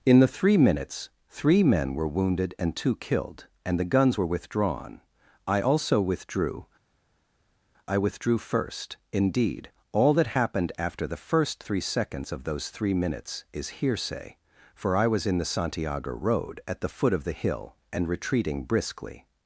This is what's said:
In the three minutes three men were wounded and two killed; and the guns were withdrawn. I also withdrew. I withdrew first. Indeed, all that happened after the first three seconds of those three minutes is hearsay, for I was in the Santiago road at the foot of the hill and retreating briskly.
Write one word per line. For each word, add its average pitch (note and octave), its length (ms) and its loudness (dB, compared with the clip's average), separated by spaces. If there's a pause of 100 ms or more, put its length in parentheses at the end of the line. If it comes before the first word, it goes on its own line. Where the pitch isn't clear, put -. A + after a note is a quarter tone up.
In B2+ 160 10
the C3 80 8
three G3+ 300 4
minutes E2+ 520 2 (200)
three F3 320 4
men E2 320 4
were D2+ 140 -2
wounded F2+ 500 0
and E2+ 180 -2
two B2 200 -2
killed; - 500 -6 (180)
and F2 160 0
the F2+ 60 0
guns B2+ 320 2
were G2 100 0
withdrawn. E2+ 760 -4 (440)
I G3+ 140 2
also C#3+ 400 2
withdrew. F#2 680 -2 (1200)
I G2 120 0
withdrew G#2 400 0
first. - 580 -6 (160)
Indeed, G2 580 0 (220)
all C3+ 220 4
that C#3 240 0
happened G#2 420 0
after E2+ 300 -4
the D#2+ 80 -6
first - 480 -2
three G2 180 -2
seconds E2 500 -4
of C2+ 140 -8
those D2 240 -4
three G2+ 240 -2
minutes F2 600 -2
is - 260 -10
hearsay, - 560 -4 (380)
for F#2 200 -2
I G#2+ 140 4
was G#2+ 180 0
in F2+ 120 2
the E2 80 0
Santiago D2+ 640 -4
road D#2 580 -4
at - 140 -6
the F2+ 100 -4
foot A#2+ 220 0
of D2+ 100 -2
the E2 80 -4
hill B1+ 420 -4 (160)
and F2+ 160 -2
retreating E2 580 -2
briskly. - 600 -4 (220)